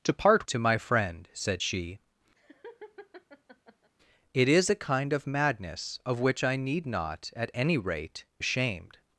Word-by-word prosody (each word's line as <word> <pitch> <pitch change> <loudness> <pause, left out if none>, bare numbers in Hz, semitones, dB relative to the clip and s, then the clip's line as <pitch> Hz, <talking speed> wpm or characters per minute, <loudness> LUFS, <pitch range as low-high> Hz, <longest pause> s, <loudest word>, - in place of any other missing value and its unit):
"To - - +3
part 210 +2 +5
to 125 - -1
my 115 0 +4
friend?" 105 -8 -1
said - - -3
she. 90 +2 -3 2.3
"It 130 -1 +4
is 180 +6 +6
a 205 - 0
kind 140 +1 0
of 145 0 -1
madness 135 - -2
of 125 -1 -2
which 130 0 +2
I 130 -1 +2
need 135 +6 -3
not 80 -10 -5
at 115 0 -4
any 155 +8 +2
rate 80 - -5
ashamed." 125 -9 -2
125 Hz, 145 wpm, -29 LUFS, 105-145 Hz, 2.3 s, is